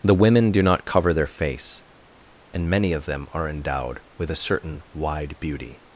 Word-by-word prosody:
The 100 -1 +7
women 110 +2 +6
do 100 -1 +4
not 90 -2 +4
cover 90 -1 +3
their 80 -2 +1
face, - - -4 0.7
and 85 -2 -3
many 95 0 +2
of 80 -4 -3
them 70 -1 -6
are 80 0 -2
endowed 70 -5 -5 0.2
with - - -4
a - - -4
certain 75 -2 -2
wide 75 -2 -5
beauty. 75 -4 -8
80 Hz, 180 wpm, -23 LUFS, 75-95 Hz, 0.7 s, The